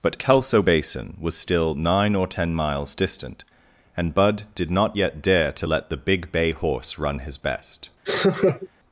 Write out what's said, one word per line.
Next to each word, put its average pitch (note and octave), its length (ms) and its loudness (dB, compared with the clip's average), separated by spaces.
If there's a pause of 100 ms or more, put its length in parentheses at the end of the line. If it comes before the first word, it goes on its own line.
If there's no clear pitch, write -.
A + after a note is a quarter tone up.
But - 160 0
Kelso B2+ 460 4
Basin D2+ 580 0
was E2 180 -2
still E2 380 0
nine G2 400 2
or F#2 100 2
ten E2+ 280 -2
miles D2 420 -2
distant, - 480 -4 (540)
and E2+ 160 -2
Bud G#2 300 2 (120)
did F2 160 -2
not G2+ 260 2
yet F#2 280 -2
dare E2+ 300 4
to - 140 -6
let D#2+ 240 0
the D#2+ 80 -4
big E2+ 360 -2
bay E2 200 2
horse D2+ 460 -4
run C#2+ 220 -2
his C#2 180 -10
best. - 520 -8 (1000)